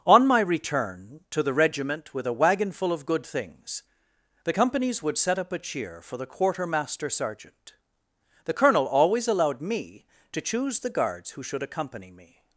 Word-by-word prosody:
On 245 - +11
my 255 -3 +6
return 140 - -2
to 155 - 0
the 140 -2 0
regiment 150 0 +1
with 130 -1 -6
a 125 - -1
wagon 190 - +3
full 185 0 -2
of 160 -5 -4
good 160 +1 0
things, - - -7 0.6
the 165 - 0
companies 245 - +1
would 150 - -1
set 180 +1 +3
up 185 0 -5
a 175 - -3
cheer 85 - -7
for 85 +9 -11
the 130 +1 -7
quartermaster 180 -4 -1
sergeant. - - -6 0.7
The - - -3
colonel 275 - +6
always 185 - +4
allowed 165 - +2
me 215 +9 -6 0.3
to - - -3
choose 250 +1 -1
the 250 - -5
guards 90 - -2
who 135 - -12
should 140 +1 -5
accompany 125 - -8
me. 90 -2 -26
160 Hz, 175 wpm, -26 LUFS, 135-195 Hz, 0.7 s, On